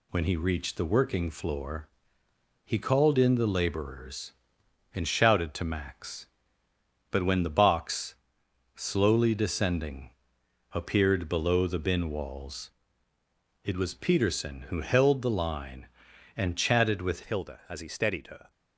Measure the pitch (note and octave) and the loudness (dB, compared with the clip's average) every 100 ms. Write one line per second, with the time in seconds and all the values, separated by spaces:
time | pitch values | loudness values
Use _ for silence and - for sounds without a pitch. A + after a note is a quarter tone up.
0 | _ F2 E2 F2 F2+ F2 - - E2 A2+ | _ -2 0 0 0 0 -4 -4 0 0
1 | C3 F#2 E2+ - F2 C#2+ C#2 D2+ D#2 _ | 0 -2 -4 -4 -4 -4 -6 -10 -12 _
2 | _ _ _ _ _ _ _ A2 - C3 | _ _ _ _ _ _ _ -4 0 4
3 | D3+ C3+ B2+ B2 A2 F#2 F2 D#2 C#2+ C2+ | 4 4 4 4 2 2 0 -2 -8 -12
4 | - - - _ _ _ _ _ _ G2 | -14 -14 -16 _ _ _ _ _ _ -6
5 | E2 - A2+ G2+ E2 - E2 D#2 C#2+ - | -4 4 6 6 0 -4 -4 -4 -8 -14
6 | - - - _ _ _ _ _ _ _ | -16 -16 -18 _ _ _ _ _ _ _
7 | _ G2+ F#2 F#2 E2+ D2+ G2+ E2 - - | _ 0 2 2 2 6 6 4 -4 -10
8 | - - _ _ _ _ _ - - G2 | -10 -16 _ _ _ _ _ -12 -6 2
9 | G2+ A2+ A#2 G#2 G#2 - F#2+ F2 D#2 C2+ | 4 6 2 2 -2 0 0 0 -4 -10
10 | C#2 _ _ _ _ _ _ F2 - G#2 | -16 _ _ _ _ _ _ -8 0 2
11 | F#2+ F#2+ D2+ E2+ E2 F2+ F#2 F2 D#2+ F2+ | 4 2 0 -2 2 2 2 0 0 0
12 | D#2+ D2 C#2 C2+ C2+ - - _ _ _ | -2 -4 -6 -10 -12 -14 -16 _ _ _
13 | _ _ _ _ _ _ - F#2 F2+ - | _ _ _ _ _ _ -6 -2 -2 -2
14 | - F3 G#2 - D2 C#2 - E2+ - B2+ | 0 2 2 -2 -8 -10 -6 -6 2 4
15 | C#3 C#3 B2 G2+ E2 D2+ C2+ C2 - _ | 4 2 0 0 -2 -4 -8 -14 -20 _
16 | - - - - F#2 E2+ - A#2+ A2 G2 | -20 -20 -14 -4 -2 -2 2 4 4 0
17 | F#2 E2+ - G#2 E2 C2 - E2 D#2+ - | -2 -4 -4 -6 -6 -16 -14 -12 -10 -4
18 | A2 F2 - C#2+ - _ _ | -4 -4 -12 -20 -20 _ _